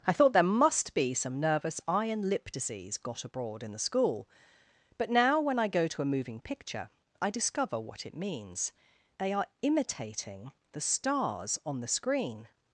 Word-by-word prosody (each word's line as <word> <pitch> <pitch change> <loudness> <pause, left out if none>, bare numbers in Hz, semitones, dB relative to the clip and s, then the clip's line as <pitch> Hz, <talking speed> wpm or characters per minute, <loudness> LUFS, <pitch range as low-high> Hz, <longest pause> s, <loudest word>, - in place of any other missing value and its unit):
I - - +6
thought 285 -3 +7
there 180 - +9
must 235 - +4
be 125 -1 +2
some 130 +1 -1
nervous 155 0 +1
eye 200 +6 +2
and 215 -3 -1
lip 200 - -2
disease 105 -7 -5
got 120 -1 -7
abroad 115 -3 -7
in 110 -3 -9
the 105 - -12
school. 250 - +1 0.7
But 235 -1 -2
now, 250 +6 +6
when 280 -5 +1
I 225 -2 +3
go 175 -4 +2
to 155 - -4
a - - -1
moving 130 -5 -2
picture, 280 - -8 0.3
I 195 - +1
discover 240 - 0
what 110 - -10
it - - -13
means. 125 - -4 0.5
They 190 +1 -1
are 200 - 0 0.2
imitating 125 - -2 0.2
the 150 - -9
'stars' 270 - +1
on 140 -4 -4
the 120 - -8
screen!" 125 - -1
165 Hz, 180 wpm, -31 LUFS, -, 0.7 s, there